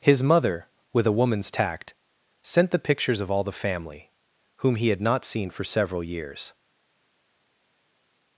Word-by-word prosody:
His 140 Hz, -2 st, +6 dB
mother, 135 Hz, -, +3 dB, 0.3 s
with 120 Hz, -1 st, +3 dB
a 110 Hz, -, +5 dB
woman's 110 Hz, -3 st, +1 dB
tact, -, -, -3 dB, 0.5 s
sent 175 Hz, +1 st, +3 dB
the 175 Hz, -, +2 dB
pictures 130 Hz, -7 st, +1 dB
of 100 Hz, -, -6 dB
all 100 Hz, 0 st, +1 dB
the 100 Hz, -, -5 dB
family, 85 Hz, -7 st, -6 dB, 0.5 s
whom 130 Hz, -1 st, +2 dB
he 115 Hz, 0 st, +1 dB
had 100 Hz, -3 st, 0 dB
not 115 Hz, +5 st, +1 dB
seen 100 Hz, -5 st, -1 dB
for -, -, -7 dB
several 90 Hz, -5 st, 0 dB
years. 85 Hz, -4 st, -6 dB
105 Hz, 150 wpm, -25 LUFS, 90-125 Hz, 0.5 s, His